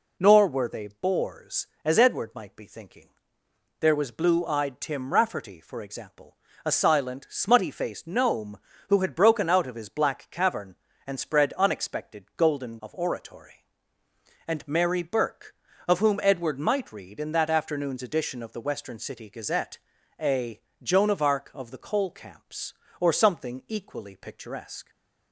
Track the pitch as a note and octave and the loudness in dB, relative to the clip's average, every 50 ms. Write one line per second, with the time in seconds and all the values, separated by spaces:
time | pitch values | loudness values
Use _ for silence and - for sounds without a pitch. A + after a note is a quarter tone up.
0 | _ _ _ _ F3 G3+ G#3+ G#3+ G#3 E3 B2+ C3+ B2+ A2+ - A2+ G#2 G#2 - _ | _ _ _ _ 8 8 10 8 8 4 2 -2 -2 -2 -4 -8 -8 -8 -8 _
1 | - F#3 F#3+ E3 B2 F#2+ F2 - - - - - - _ _ _ _ D#3 D#3+ F#3+ | -2 0 2 2 0 -2 -4 -14 -16 -10 -10 -10 -10 _ _ _ _ 2 4 6
2 | B3 B3 F#3+ C#3 A#2 G#2+ _ A#2 G#2+ G2+ _ - G#2+ - - A#2 G#2 F#2 - F#2+ | 4 4 4 0 -6 -6 _ -14 -14 -14 _ -18 -18 -16 -16 -16 -16 -16 -20 -20
3 | D#2 _ _ _ _ _ _ _ _ _ _ _ _ _ _ _ - D#3 D#3 D3 | -20 _ _ _ _ _ _ _ _ _ _ _ _ _ _ _ 2 2 4 2
4 | D3 B2 A#2 - E3 F3 E3+ E3+ E3+ - D3+ C#3+ D3 C#3+ B2+ _ - - D3+ C3+ | 0 -4 -4 0 2 2 2 2 0 -2 -2 -2 -2 -4 -6 _ -8 -6 -6 -6
5 | B2+ C3 D#3+ G#3 A#3 - - D3+ - A2 F#2+ D#2+ _ _ - A#2 G#2+ G2+ - A#2+ | -4 0 0 0 0 0 -4 -10 -10 -10 -18 -18 _ _ -10 -10 -10 -8 -10 -14
6 | G#2+ F#2 _ - D#2 D2 _ _ _ _ _ - _ D#3 - - - E3+ D#3 D3 | -14 -14 _ -20 -20 -20 _ _ _ _ _ -6 _ -4 -2 2 2 4 4 2
7 | C3 B2+ B2+ C#3 - _ - - - F#3+ A#3+ A#3+ F#3+ D3+ - - C#3 A#2 G#2 - | 0 -4 -8 -10 -12 _ -10 -8 2 4 4 4 4 0 -4 -4 -6 -6 -6 -10
8 | - D#3+ F3+ A#3 C4 A#3+ C#3+ A2+ G#2+ G#2 G#2 - _ _ - - _ _ G3+ F#3+ | -12 -6 -2 0 0 0 0 -2 -4 -8 -12 -14 _ _ -20 -20 _ _ 2 2
9 | F#3 E3 B2+ - F#3+ A3+ A3+ A3 F#3 D#3+ F3 F#3 E3+ C3+ A2 A#2 G#2+ G2+ _ D3+ | 2 -2 2 6 6 6 6 6 2 2 2 2 2 0 -8 -10 -12 -8 _ 0
10 | D3+ C#3 C3 - - _ - - F3+ F#3 C#3 A2 G2+ F#2+ F2+ _ _ _ _ _ | 0 0 0 -4 -14 _ -4 0 0 0 0 -2 -10 -10 -16 _ _ _ _ _
11 | _ - C3+ C3 - _ D#3 D3+ D3 C3 - - F#3+ G3 D#3 - - - - A2+ | _ -8 -8 -8 -6 _ 4 4 4 2 2 0 0 0 0 -2 -6 -6 -6 -8
12 | - _ - G#2 G2 _ _ - E3+ D#3+ D3+ C3 B2+ A#2 A2+ A2+ - G#2+ - - | -8 _ -16 -18 -18 _ _ 2 4 4 4 0 -6 -10 -10 -10 -14 -14 -6 -4
13 | F3 F3+ C#3 - _ - G2 E2 D#2+ - - _ _ _ _ _ _ _ _ _ | -2 -2 -2 -4 _ -14 -20 -20 -20 -20 -20 _ _ _ _ _ _ _ _ _
14 | _ _ _ _ _ _ _ _ _ - E3 D3+ - - D3 E3+ F3 F3 F3+ F3+ | _ _ _ _ _ _ _ _ _ -4 -4 -4 -4 -2 0 0 2 2 0 -2
15 | E3+ - - A3+ D#3+ - - _ - - _ _ _ _ _ _ - - F3 E3+ | -4 0 0 0 0 0 -4 _ -20 -20 _ _ _ _ _ _ 0 0 2 4
16 | G#3 G#3+ G3+ G3 - G3 G3 E3+ E3+ D#3+ C#3 C3 D3+ G3+ C4 C#4+ A3+ - - G#2 | 4 2 2 4 2 2 2 2 0 -2 -2 0 0 0 0 -2 -4 -8 -12 -14
17 | F#2+ F#2 G#2 C3 D3+ D#3 D#3 E3 D#3+ D#3 D#3+ D#3 - - D3+ C#3+ C#3+ C#3 C3 B2 | -12 -12 -8 -8 -6 -2 0 0 0 2 2 0 0 -2 -6 -4 -4 -4 -6 -6
18 | B2+ A#2 - D#3 D3 - - B2 A#2 A2 - A#2+ A2+ C#3+ C#3+ - - - A#2+ A2 | -8 -2 -2 -2 -2 -2 -8 -10 -10 -10 -10 -6 -4 -4 -4 -4 -8 -12 -12 -10
19 | - - B2+ - A2 G2+ _ A#2 A2 B2+ E3 F3+ B2 _ - _ _ _ _ _ | -10 -10 -10 -10 -12 -14 _ -10 -6 -4 -4 -4 -4 _ -12 _ _ _ _ _
20 | _ _ _ - D#3+ C#3+ C3+ C3 B2 A#2 A2 _ _ _ _ _ B2+ - F3 F#3+ | _ _ _ -4 -2 0 0 0 -2 -6 -8 _ _ _ _ _ -4 2 2 4
21 | G#3 G#3 G3+ C#3+ D3+ C#3+ C#3+ C3+ - - _ C#3+ B2+ A2+ B2+ B2+ - - - G#3 | 4 4 2 2 2 2 2 0 -4 -12 _ -12 -12 -12 -12 -16 -8 -4 -2 -2
22 | G3 F#3 _ - - G2+ E2+ - _ _ - - - - - _ _ _ - _ | -2 -2 _ -14 -18 -18 -18 -20 _ _ -14 -12 -12 -12 -14 _ _ _ -6 _
23 | F3+ E3+ - - A3 G#3 E3+ - - B2 B2 C3 _ _ A3 G#3+ - - - A#2+ | 2 2 4 6 4 4 2 2 -8 -8 -8 -8 _ _ -8 -8 -8 -8 -12 -10
24 | G#2 G2+ G2 _ - A2 G#2+ - - A#2+ C3 A#2+ - - - - - _ _ _ | -10 -10 -16 _ -14 -14 -14 -14 -12 -10 -10 -10 -10 -12 -16 -16 -18 _ _ _
25 | _ _ _ _ _ _ | _ _ _ _ _ _